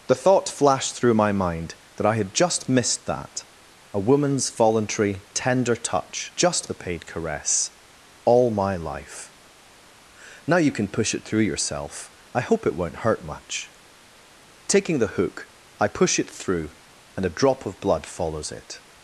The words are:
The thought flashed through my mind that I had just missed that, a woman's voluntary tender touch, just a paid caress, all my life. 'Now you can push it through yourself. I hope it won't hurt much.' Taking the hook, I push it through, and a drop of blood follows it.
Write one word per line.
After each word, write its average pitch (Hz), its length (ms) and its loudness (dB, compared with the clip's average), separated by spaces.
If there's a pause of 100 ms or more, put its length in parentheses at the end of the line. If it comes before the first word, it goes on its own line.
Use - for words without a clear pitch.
The - 80 4
thought - 340 4
flashed 135 460 2
through 120 180 4
my 107 180 4
mind 85 440 -2 (200)
that 101 120 0
I 110 80 4
had 101 180 -2
just - 340 0
missed 127 380 0
that, - 400 -8 (480)
a 104 60 0
woman's 139 500 2
voluntary 107 720 0 (120)
tender 127 420 0
touch, - 600 -6
just - 340 0
a - 40 -6
paid 87 320 -8
caress, - 680 -4 (540)
all 123 240 6
my 98 280 0
life. 76 560 -12 (1120)
'Now 165 120 4
you 151 140 4
can 104 160 -2
push - 260 -2
it - 120 -8
through 107 220 2
yourself. - 640 -6 (220)
I 127 60 0
hope - 260 0
it 73 100 0
won't 85 280 -6
hurt 104 220 0
much.' - 460 -10 (960)
Taking 185 320 2
the 107 160 0
hook, - 340 -4 (280)
I 104 100 2
push - 340 2
it 139 100 -4
through, 85 440 -4 (440)
and 98 80 -2
a 85 120 -4
drop 135 280 2
of 98 160 -8
blood 85 240 0
follows 78 460 -6
it. - 300 -16 (240)